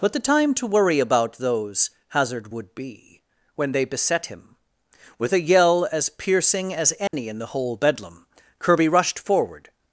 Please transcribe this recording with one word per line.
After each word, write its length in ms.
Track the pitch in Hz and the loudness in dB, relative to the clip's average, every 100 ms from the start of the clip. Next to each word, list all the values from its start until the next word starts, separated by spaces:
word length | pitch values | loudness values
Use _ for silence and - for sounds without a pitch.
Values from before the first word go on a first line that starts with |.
But 120 | - | -2
the 60 | 285 | -2
time 360 | - 302 302 | 0 2 2
to 100 | 269 | 0
worry 340 | 233 208 190 147 | 0 2 4 2
about 380 | 120 127 117 - | 2 2 2 -4
those 540 | 127 113 104 98 - _ _ | -2 -2 -2 -4 -6 _ _
hazard 420 | 147 127 123 107 | -2 -2 -4 -10
would 240 | 113 95 | -12 -12
be 460 | - 131 104 _ _ _ _ _ - | -12 -14 -14 _ _ _ _ _ -4
when 180 | 143 | -2
they 100 | 135 | 0
beset 440 | 131 131 - 165 - | -2 -2 -2 -2 -4
him. 280 | 92 - _ _ _ _ _ - _ | -16 -20 _ _ _ _ _ -20 _
With 160 | 120 | 0
a 80 | 190 | 0
yell 480 | 160 185 175 175 175 | 4 6 6 4 0
as 160 | 160 - | -4 -4
piercing 680 | - - 185 175 196 190 | -6 0 0 0 -2 -4
as 200 | 165 147 160 | -2 -2 -2
any 280 | 202 147 110 | -4 -4 -8
in 100 | 107 | -8
the 100 | 113 | -8
whole 280 | 135 127 113 | -4 -4 0
bedlam, 500 | 143 123 92 85 _ _ _ _ | 0 0 -10 -20 _ _ _ _
Kirby 280 | - 165 160 | 2 4 4
rushed 320 | 175 175 - | 4 2 -6
forward. 520 | - 190 104 78 - _ _ | 0 0 0 -8 -20 _ _